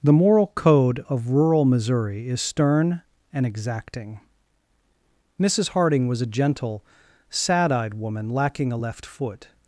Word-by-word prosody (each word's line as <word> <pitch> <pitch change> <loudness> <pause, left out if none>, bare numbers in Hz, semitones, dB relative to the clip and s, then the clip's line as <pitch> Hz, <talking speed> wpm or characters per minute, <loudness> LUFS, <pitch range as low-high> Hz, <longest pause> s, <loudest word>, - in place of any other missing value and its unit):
The 145 0 +7
moral 200 +5 +5
code 135 -7 +4
of 125 -4 -3
rural 155 +3 +4
Missouri 120 -3 0
is 125 -2 -3
stern 155 +3 +1 0.3
and 135 -4 -2
exacting. 110 -1 -8 1.2
Missus 200 +1 +1
Harding 160 -9 +2
was 125 0 -2
a 115 -4 -6
gentle, 125 -5 -2 0.5
sad 175 -3 +1
eyed 115 -4 -2
woman, 110 +1 -7
lacking 140 0 -2
a 120 - -4
left 115 -1 -8
foot. - - -10
130 Hz, 135 wpm, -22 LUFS, 115-155 Hz, 1.2 s, The